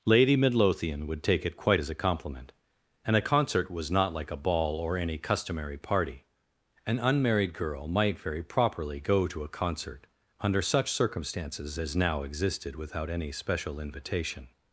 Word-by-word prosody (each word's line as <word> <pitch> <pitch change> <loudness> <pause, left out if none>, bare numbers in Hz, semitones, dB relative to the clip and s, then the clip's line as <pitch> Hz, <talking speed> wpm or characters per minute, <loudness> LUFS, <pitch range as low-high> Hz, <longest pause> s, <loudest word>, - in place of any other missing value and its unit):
Lady 130 +5 +8
Midlothian 100 - +3
would 75 0 -5
take - - +2
it - - -2
quite - - +4
as - - -4
a - - -5
compliment, 65 -2 -3 0.5
and 110 0 +4
a - - +6
concert 135 -9 +2
was 85 -2 -5
not 95 -1 +3
like 80 -1 -6
a - - -5
ball 80 0 0
or 85 +2 -2
any 85 -3 -2
customary 75 -2 -3
party. 70 -1 -1 0.6
An 120 +3 0
unmarried 120 - +3
girl 75 -2 -5
might 105 +2 +2
very 80 +1 -5
properly 75 -3 0
go 95 +3 +3
to 80 -4 -7
a 75 - -8
concert 85 -1 -5 0.3
under 100 -1 +2
such 85 - +2
circumstances 75 +2 -2
as 80 -1 -3
now 85 -5 +2
existed 75 +6 -3
without 80 +1 -6
any 80 -4 -4
special 75 +1 -3
invitation. 75 -4 -5
85 Hz, 165 wpm, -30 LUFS, 75-100 Hz, 0.6 s, Lady